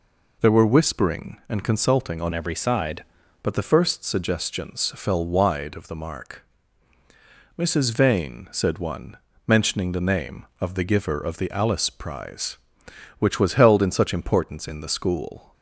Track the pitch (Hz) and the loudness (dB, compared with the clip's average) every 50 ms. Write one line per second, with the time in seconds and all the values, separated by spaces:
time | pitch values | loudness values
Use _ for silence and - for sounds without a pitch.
0 | _ _ _ _ _ _ _ _ - 113 107 113 113 107 117 156 160 - - - | _ _ _ _ _ _ _ _ 4 6 6 6 6 6 6 4 4 4 0 0
1 | 104 85 78 - - - - - _ - 120 104 - - 110 - - 127 131 131 | 0 0 0 -4 -8 -14 -16 -18 _ -6 -6 -4 0 -2 -2 0 2 2 2 2
2 | - - 85 80 82 85 82 82 80 85 80 - - 120 123 104 85 78 78 - | 0 -4 -6 -4 -4 -2 -4 -4 -4 -4 -6 -2 -2 0 0 0 -2 -4 -6 -10
3 | - _ _ _ _ _ _ _ - 127 - - - - 160 160 175 - - - | -14 _ _ _ _ _ _ _ -6 -4 -2 -2 0 2 4 4 4 2 -4 -6
4 | - - - 98 87 - 87 82 - - - - 80 - - - - - - - | -6 -4 -4 -4 -2 -2 -4 -4 -4 -6 -6 -8 -10 -10 -6 -6 -6 -6 -6 -6
5 | - 107 95 85 85 87 87 92 98 98 78 71 71 76 80 82 - - 82 78 | -2 0 0 0 0 0 2 2 2 2 2 -2 -6 -8 -10 -14 -12 -12 -10 -10
6 | 80 80 76 62 - _ - - _ _ _ _ _ _ _ _ _ _ _ _ | -8 -10 -10 -12 -14 _ -20 -20 _ _ _ _ _ _ _ _ _ _ _ _
7 | _ _ _ _ _ _ - - _ _ _ - 170 165 - 160 135 120 113 - | _ _ _ _ _ _ -20 -20 _ _ _ -4 -2 0 2 2 0 2 2 4
8 | 135 131 113 90 78 65 58 60 - - - - - 90 78 - 85 80 69 - | 4 4 4 2 -2 -6 -10 -14 -16 -10 -4 -2 0 0 0 -2 -6 -6 -6 -8
9 | 67 64 50 - _ _ _ _ _ - 113 110 101 - - 107 92 90 90 90 | -12 -14 -18 -20 _ _ _ _ _ 2 4 4 4 0 -2 -2 -2 -2 -2 0
10 | 90 92 98 87 69 64 - - - _ _ _ - 87 92 95 90 90 104 101 | 0 0 0 0 -2 -6 -12 -16 -18 _ _ _ -6 -4 -2 -4 0 2 0 0
11 | - - 76 73 - 85 82 - 95 - - 98 107 117 101 - - - - _ | 2 0 -4 -2 -4 -6 -4 -4 -6 -4 -2 -2 0 0 0 0 -2 -4 -4 _
12 | - 87 71 62 50 50 50 - - - - _ _ _ _ _ _ - - - | -10 -10 -10 -10 -10 -12 -10 -8 -8 -8 -8 _ _ _ _ _ _ -20 -20 -20
13 | - - - _ 107 101 - - 104 92 - 131 127 113 104 98 101 92 - - | -20 -20 -4 _ 0 0 2 2 0 2 6 8 8 8 8 6 4 2 2 0
14 | 104 - - 87 - - - 92 80 _ 76 78 - - 78 76 78 78 - - | 0 0 0 -6 -2 0 0 0 0 _ -10 -12 -10 -10 -10 -10 -6 -6 -6 -2
15 | - 92 87 78 58 - - - - _ _ _ | -2 -2 -2 -2 -4 -10 -12 -16 -20 _ _ _